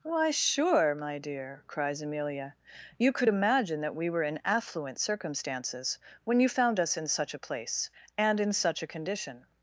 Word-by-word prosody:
"Why, 320 Hz, 0 st, +2 dB
sure, 290 Hz, -, +4 dB
my 150 Hz, 0 st, -6 dB
dear," 140 Hz, -1 st, -8 dB
cries 145 Hz, 0 st, -3 dB
Amelia, 145 Hz, -2 st, -5 dB, 0.4 s
"you 255 Hz, +3 st, +5 dB
could 245 Hz, -3 st, +3 dB
imagine 200 Hz, -, +3 dB
that 150 Hz, 0 st, -4 dB
we 170 Hz, +1 st, -1 dB
were 170 Hz, -1 st, 0 dB
in 150 Hz, 0 st, -3 dB
affluent 175 Hz, -, -1 dB
circumstances, 135 Hz, -, -2 dB, 0.2 s
when 235 Hz, +2 st, +3 dB
you 255 Hz, -, +7 dB
found 240 Hz, -5 st, +2 dB
us 170 Hz, 0 st, +3 dB
in 160 Hz, -2 st, -5 dB
such -, -, +1 dB
a -, -, -7 dB
place, -, -, -3 dB, 0.3 s
and 215 Hz, 0 st, +3 dB
in 205 Hz, 0 st, +1 dB
such 170 Hz, -5 st, +2 dB
a 160 Hz, -, -5 dB
condition." 155 Hz, -6 st, -6 dB
165 Hz, 175 wpm, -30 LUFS, 145-215 Hz, 0.4 s, you